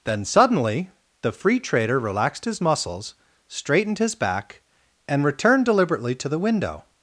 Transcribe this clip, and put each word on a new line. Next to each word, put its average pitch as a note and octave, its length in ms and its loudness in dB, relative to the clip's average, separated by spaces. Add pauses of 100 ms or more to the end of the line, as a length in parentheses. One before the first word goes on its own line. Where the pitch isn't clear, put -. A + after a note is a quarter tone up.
Then G#2+ 220 -4
suddenly F3 640 2 (320)
the A#2 100 0
Free A#3 280 0
Trader B2 400 0
relaxed A2 460 -2
his A3+ 160 -6
muscles, A#2 520 -2 (340)
straightened G#3 520 -2
his A3 160 -2
back, G2 460 -4 (460)
and C#3+ 180 0
returned A3+ 400 2
deliberately E3+ 500 0
to C3+ 140 -8
the D3+ 100 -2
window. E3+ 460 -2 (180)